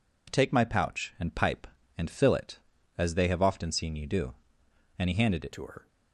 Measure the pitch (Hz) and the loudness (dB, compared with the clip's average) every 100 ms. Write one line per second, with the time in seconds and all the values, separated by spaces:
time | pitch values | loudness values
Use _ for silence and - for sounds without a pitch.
0 | _ _ - - 131 131 113 107 80 - | _ _ -4 2 4 4 2 2 0 -4
1 | - - 85 - 87 64 - _ _ - | -12 -6 -6 0 0 -2 -12 _ _ -8
2 | 82 - 135 76 - - _ _ _ - | -8 2 4 4 -2 -20 _ _ _ -4
3 | 87 82 90 87 95 - 82 - 82 78 | -2 2 0 4 2 2 -6 -4 -4 -6
4 | 73 98 65 - _ _ _ _ _ - | -2 -2 -2 -8 _ _ _ _ _ -4
5 | 90 90 117 82 69 - - - _ _ | -2 2 2 0 -4 -12 -14 -16 _ _
6 | _ | _